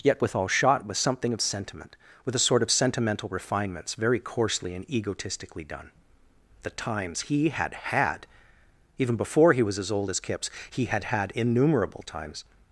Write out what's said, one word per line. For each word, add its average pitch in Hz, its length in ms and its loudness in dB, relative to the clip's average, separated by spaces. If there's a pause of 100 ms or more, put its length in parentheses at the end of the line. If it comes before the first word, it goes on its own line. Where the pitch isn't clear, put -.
Yet 139 180 4
withal 101 260 0
shot 131 380 4
with 101 120 -6
something 127 360 0
of 107 80 -4
sentiment, - 540 -6 (300)
with 120 100 -4
a 120 40 0
sort 123 240 4
of 110 80 0
sentimental 113 580 0
refinements 95 680 -4
very 113 240 2
coarsely 101 540 -2
and 92 160 -10
egotistically 101 760 -4
done. 73 280 -12 (720)
The - 80 -6
Times 98 500 -6
he 147 280 0
had 101 240 -2
had! - 540 -2 (720)
even 120 180 0
before 156 380 6
he 123 100 4
was 101 160 0
as 98 120 -4
old 101 200 0
as 92 100 -4
Kipps - 300 -6 (220)
he 127 140 0
had 107 200 -2
had 101 280 -2
innumerable 120 720 2
times. 78 400 -12 (260)